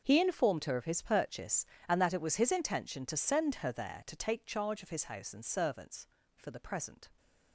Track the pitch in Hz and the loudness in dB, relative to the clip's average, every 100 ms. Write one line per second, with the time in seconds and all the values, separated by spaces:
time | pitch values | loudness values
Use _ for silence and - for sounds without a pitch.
0 | - 294 370 - 226 165 - 127 160 170 | 6 6 6 4 4 4 0 -2 0 -4
1 | - 214 - - 87 - - - - 175 | 2 2 2 -6 -2 -2 -4 -14 0 4
2 | 180 180 156 - 247 370 - 151 - 147 | 4 2 0 2 2 2 0 -2 -4 -8
3 | 131 147 - 294 311 - 143 - 98 82 | -4 -2 2 2 2 0 -4 -2 -6 -8
4 | - - - 226 - 220 208 214 185 156 | -12 -6 -2 -2 -4 -4 -2 -4 -6 -8
5 | - 107 95 101 - 190 160 123 - - | -6 -8 -10 -10 -6 0 0 -2 -12 -14
6 | - _ _ _ - 123 - 180 - - | -16 _ _ _ -12 -12 -6 -6 -6 -12
7 | - _ _ _ _ | -20 _ _ _ _